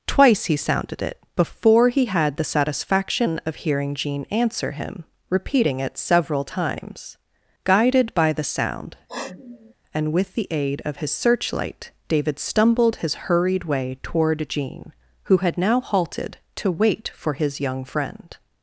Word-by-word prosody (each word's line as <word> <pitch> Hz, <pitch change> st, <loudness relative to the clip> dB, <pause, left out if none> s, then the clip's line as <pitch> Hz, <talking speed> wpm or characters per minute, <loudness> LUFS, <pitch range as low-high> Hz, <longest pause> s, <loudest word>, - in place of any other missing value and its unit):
Twice 235 Hz, -6 st, +6 dB
he 155 Hz, -, +1 dB
sounded -, -, -2 dB
it, -, -, -5 dB, 0.2 s
before 230 Hz, +2 st, +5 dB
he 260 Hz, +1 st, +2 dB
had 160 Hz, -, 0 dB
the 160 Hz, -, 0 dB
satisfaction 160 Hz, -, 0 dB
of 160 Hz, -1 st, -4 dB
hearing 140 Hz, -3 st, -2 dB
Jean 140 Hz, 0 st, -3 dB
answer 230 Hz, +1 st, 0 dB
him, 170 Hz, -5 st, -8 dB, 0.2 s
repeating 190 Hz, -, +1 dB
it 135 Hz, -1 st, -4 dB
several 155 Hz, -5 st, +2 dB
times. -, -, -6 dB, 0.5 s
Guided 230 Hz, +5 st, +4 dB
by 160 Hz, -3 st, +3 dB
the 155 Hz, -, -3 dB
sound, -, -, -3 dB, 1.0 s
and 155 Hz, 0 st, -1 dB
with 185 Hz, +2 st, 0 dB
the 220 Hz, -4 st, -2 dB
aid 140 Hz, -3 st, -2 dB
of 150 Hz, -, -4 dB
his 150 Hz, -3 st, -2 dB
searchlight, 240 Hz, 0 st, -1 dB, 0.2 s
David 150 Hz, -2 st, 0 dB
stumbled 230 Hz, +1 st, +3 dB
his 160 Hz, -3 st, -2 dB
hurried 180 Hz, +1 st, +1 dB
way 130 Hz, -4 st, -3 dB
toward 160 Hz, -2 st, 0 dB
Jean, 140 Hz, -3 st, -6 dB, 0.3 s
who 190 Hz, -, +5 dB
had 175 Hz, -1 st, -1 dB
now 215 Hz, +8 st, +3 dB
halted 190 Hz, -9 st, -3 dB, 0.2 s
to 195 Hz, -, -1 dB
wait 215 Hz, +5 st, +1 dB
for 155 Hz, -2 st, -4 dB
his 145 Hz, -1 st, -2 dB
young 130 Hz, -1 st, -3 dB
friend. -, -, -6 dB
165 Hz, 150 wpm, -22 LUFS, 145-215 Hz, 1.0 s, Twice